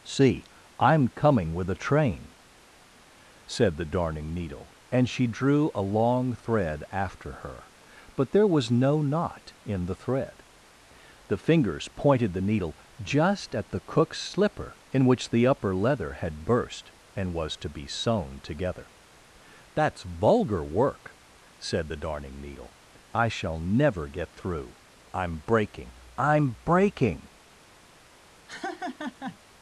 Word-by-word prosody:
"See, 135 -4 +3 0.3
I'm 145 -7 +6
coming 115 - +3
with 90 +2 -4
a 95 - -1
train!" 140 +5 0 1.1
said 75 - +1
the 85 - -4
Darning 80 -1 -3
Needle, 85 -4 -10 0.2
and 125 0 +4
she 125 +1 0
drew 140 +7 +3
a 100 - -1
long 120 +5 +2
thread 100 -10 -2
after 95 -2 -6
her, - - -15 0.5
but 135 -3 0
there 205 +2 +7
was 145 - +2
no 135 +5 +4
knot 155 +4 -3
in 100 -5 -4
the 95 - -4
thread. 125 +5 -4 0.9
The - - -1
Fingers 160 0 +2
pointed 130 -9 +3
the 95 - -3
needle 95 -5 -1 0.2
just 180 +7 +1
at - - -4
the - - -5
cook's - - +1
slipper, 205 +3 -2
in 135 0 +4
which 125 0 +4
the 115 +1 +4
upper 105 -8 +2
leather 120 +11 0
had 80 -2 -8
burst, - - -1 0.2
and 90 -3 -4
was 85 - -3
to - - -9
be - - -13
sewn 80 - -2
together. 85 +5 -7 0.9
"That's - - +1
vulgar 85 -4 +2
work," 70 - -1 0.4
said 75 - -3
the 80 - -7
Darning 75 -3 -8
Needle. 70 0 -15 0.4
"I 115 +1 +3
shall 80 -7 -4
never 95 - +2
get 70 - -8
through. - - -8 0.4
I'm 85 -3 -4
breaking! 100 - -1 0.2
I'm 150 -4 +3
breaking!" 185 +5 +2
110 Hz, 130 wpm, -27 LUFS, 85-135 Hz, 1.1 s, there